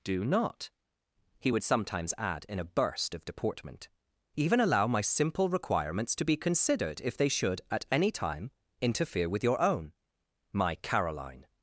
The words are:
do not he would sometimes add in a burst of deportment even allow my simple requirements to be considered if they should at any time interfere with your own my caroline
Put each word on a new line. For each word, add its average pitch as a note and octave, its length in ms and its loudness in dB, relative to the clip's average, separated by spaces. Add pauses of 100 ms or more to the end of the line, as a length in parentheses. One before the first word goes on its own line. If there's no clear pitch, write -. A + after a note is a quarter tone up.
do F#2+ 220 0
not G3+ 460 -2 (680)
he C3 120 2
would A2+ 140 2
sometimes G2 540 0
add F2+ 300 -4
in G2+ 100 -4
a F2 60 -2
burst F2 500 -2
of E2 120 -10
deportment - 640 -6 (460)
even E3+ 240 4
allow B2 260 4
my A#2 140 2
simple E3 480 0
requirements F#2+ 640 -2
to - 100 -4
be D#3 120 2
considered E3+ 640 0
if - 160 -4
they C#3+ 120 4
should F#2+ 320 0 (100)
at G#2 200 -2
any F3+ 220 2
time E2 400 -6 (280)
interfere G#2 480 0
with G#2 140 0
your A#2 180 2
own A#2+ 320 0 (600)
my F2+ 240 2
caroline C#2+ 720 -2 (160)